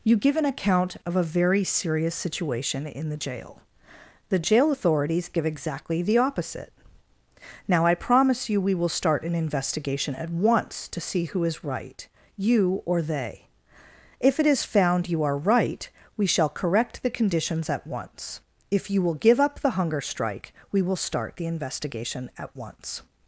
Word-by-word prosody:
You 230 0 +5
give 280 +7 +3
an 315 -2 +2
account 185 -9 +1
of 175 +1 -4
a 185 - +4
very 180 +4 +2
serious 165 -3 0
situation 145 -4 -3
in 150 +1 -7
the 150 - -5
jail. 130 -5 -8 0.7
The 190 - +3
jail 230 - +5
authorities 170 - +1
give 165 -3 -2
exactly 160 +1 -3
the 215 +6 +3
opposite. 270 +3 -2 1.0
Now 170 -4 +4
I 170 0 +5
promise 250 +5 +3
you 205 -2 +2
we 195 0 +1
will 175 -1 0
start 155 -2 +1
an 170 0 -2
investigation 140 -2 -2
at 165 +4 -7
once 215 +7 +1
to 170 - -6
see 170 0 -2
who 175 +1 -3
is 165 -1 -3
right, - - -7 0.3
you 195 -3 +2
or 175 0 +1
they. 150 -5 -5 0.7
If 270 +3 +4
it 305 - +4
is 285 -4 +4
found 180 -3 +2
you 160 -3 0
are 140 -1 0
right, 210 +12 +1 0.3
we 205 -2 +1
shall 160 -4 +4
correct 200 +10 0
the 250 - 0
conditions 165 -7 -1
at 145 - -2
once. - - -9 0.3
If 200 0 0
you 200 -2 +1
will 170 -2 +1
give 230 - +5
up 285 0 +1
the 280 - +2
hunger 165 -8 -1
strike, 110 -6 -5 0.2
we 195 - +2
will 190 0 0
start - - -3
the 170 - -6
investigation 130 -6 -5
at - - -11
once." - - -9
175 Hz, 175 wpm, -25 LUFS, 155-205 Hz, 1.0 s, You